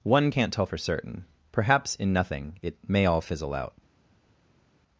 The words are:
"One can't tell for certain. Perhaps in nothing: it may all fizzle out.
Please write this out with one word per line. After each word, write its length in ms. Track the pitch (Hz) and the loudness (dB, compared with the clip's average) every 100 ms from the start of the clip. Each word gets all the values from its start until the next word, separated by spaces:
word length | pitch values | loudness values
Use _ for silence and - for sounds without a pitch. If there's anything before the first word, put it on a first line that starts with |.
"One 280 | 104 135 147 | 4 4 4
can't 260 | 135 107 | 0 0
tell 140 | 110 | 0
for 120 | 95 82 | -2 -2
certain. 480 | - 82 - - - _ _ | -4 -4 -6 -14 -14 _ _
Perhaps 420 | - 104 139 - | -2 2 2 0
in 160 | - 98 | -4 0
nothing: 480 | 92 90 71 71 87 | 2 0 -6 -10 -10
it 160 | 85 - | -10 -10
may 200 | - 98 | 0 2
all 160 | 95 82 | 4 2
fizzle 340 | - 78 73 | -2 -6 -4
out. 200 | 69 64 _ _ _ _ _ _ _ _ _ _ _ _ | -6 -6 _ _ _ _ _ _ _ _ _ _ _ _